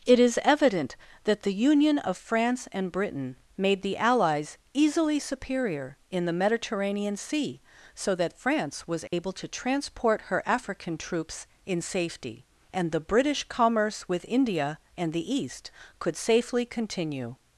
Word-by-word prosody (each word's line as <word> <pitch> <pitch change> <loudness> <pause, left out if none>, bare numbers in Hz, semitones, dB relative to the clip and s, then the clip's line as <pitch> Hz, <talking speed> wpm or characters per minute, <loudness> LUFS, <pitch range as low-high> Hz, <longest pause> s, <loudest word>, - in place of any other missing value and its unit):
It 250 0 +9
is 245 -1 +6
evident 260 - +4 0.3
that 210 -1 +2
the 200 -1 +1
union 290 +7 +5
of 185 -7 -3
France 240 +4 0
and 190 -2 -3
Britain 140 -9 -4 0.2
made 195 0 +2
the 195 -1 -2
Allies 165 -11 +3 0.2
easily 300 +1 +3
superior 245 - -4
in 180 -1 -2
the 170 0 -1
Mediterranean 205 -1 0
Sea, 300 +7 -3 0.4
so 200 -3 0
that 175 -3 -2
France 255 - -1
was 165 -1 -4
able 175 +2 -4
to - - -9
transport 250 -4 0
her 180 - +1
African 200 -6 -2
troops 160 0 -6 0.2
in 180 -3 -2
safety, 160 - -5 0.3
and 175 -3 -1
the 165 - +1
British 260 - +3
commerce 220 -3 +2
with 180 -1 -2
India 175 - +1 0.2
and 170 -2 -2
the 170 +9 -3
East 275 - -4 0.3
could - - -2
safely 240 +1 +2
continue. 155 - -5
200 Hz, 145 wpm, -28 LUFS, 170-245 Hz, 0.4 s, It